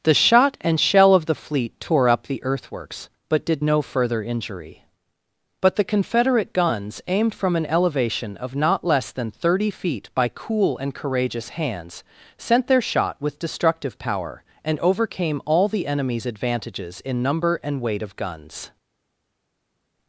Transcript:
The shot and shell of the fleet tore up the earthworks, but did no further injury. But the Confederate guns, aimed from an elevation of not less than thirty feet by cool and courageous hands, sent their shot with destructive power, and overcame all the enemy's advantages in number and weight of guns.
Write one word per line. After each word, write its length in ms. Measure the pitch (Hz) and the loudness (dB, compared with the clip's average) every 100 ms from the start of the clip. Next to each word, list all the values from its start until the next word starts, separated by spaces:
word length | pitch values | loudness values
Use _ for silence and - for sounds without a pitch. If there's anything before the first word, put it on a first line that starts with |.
The 120 | - | 2
shot 420 | 147 - 233 277 - | 2 6 4 4 0
and 180 | 170 160 | -2 0
shell 340 | - 196 196 | 4 6 6
of 140 | 190 156 | 6 2
the 80 | |
fleet 440 | 147 - 147 120 _ | -4 -2 -2 -2 _
tore 300 | - 156 123 | -2 2 4
up 160 | 120 | 2
the 180 | - 135 | 0 -6
earthworks, 680 | 131 135 - 95 78 - - _ _ | -4 -6 -6 -14 -12 -14 -16 _ _
but 160 | 160 | -2
did 180 | - 147 | 0 -2
no 200 | 151 151 | 2 0
further 420 | 139 131 123 113 | 0 -2 0 -2
injury. 640 | 107 120 - 92 78 90 _ _ _ _ _ _ _ _ | -2 -6 -6 -10 -12 -18 _ _ _ _ _ _ _ _
But 160 | 185 | 2
the 80 | 202 | 2
Confederate 680 | 196 208 185 233 240 247 - | 0 0 2 2 2 2 0
guns, 480 | - 175 110 101 - - | 0 0 0 -6 -10 -4
aimed 260 | 190 226 | 0 0
from 220 | - 185 170 | 0 0 0
an 80 | |
elevation 720 | 160 165 180 139 120 - 110 101 | 0 2 2 2 -2 -2 -8 -8
of 180 | 123 | -6
not 300 | 135 151 190 | 0 0 0
less 260 | 175 143 - | 2 0 0
than 180 | - 117 | -6 -6
thirty 400 | - 170 185 214 | -2 0 2 0
feet 400 | - 180 117 - | -2 -4 -4 -4
by 140 | - 123 | -2 -2
cool 480 | - - 214 185 123 | -2 -4 0 2 0
and 180 | 139 | -6
courageous 540 | - 143 131 127 117 - | -6 -4 -2 -2 -4 -8
hands, 560 | - 147 92 82 - _ - - _ | -4 -4 -4 -10 -16 _ -20 -20 _
sent 300 | - 240 247 | 2 2 4
their 140 | 262 | 2
shot 400 | - 135 95 - | 4 0 0 -2
with 180 | 147 - | -4 -4
destructive 600 | 170 - 165 165 131 - | -8 2 2 2 -8 -6
power, 460 | 127 101 82 62 _ _ | -4 -4 -4 -10 _ _
and 160 | 156 156 | -4 0
overcame 600 | 175 190 220 - 165 147 | 0 2 -2 -2 -2 -2
all 220 | - 160 196 | 0 2 2
the 180 | 208 | 0
enemy's 400 | 135 143 135 117 | -2 -2 -2 -2
advantages 760 | 120 107 123 120 117 107 87 90 | -4 -4 -2 -2 -4 -8 -10 -10
in 200 | 135 123 | -6 -2
number 380 | 127 160 170 170 | 0 0 0 -2
and 200 | 147 143 | -4 -4
weight 200 | 120 104 | -2 -2
of 140 | 101 | -4
guns. 560 | - 95 80 76 - - _ _ _ _ _ _ _ _ _ _ _ _ _ | -6 -8 -8 -14 -16 -16 _ _ _ _ _ _ _ _ _ _ _ _ _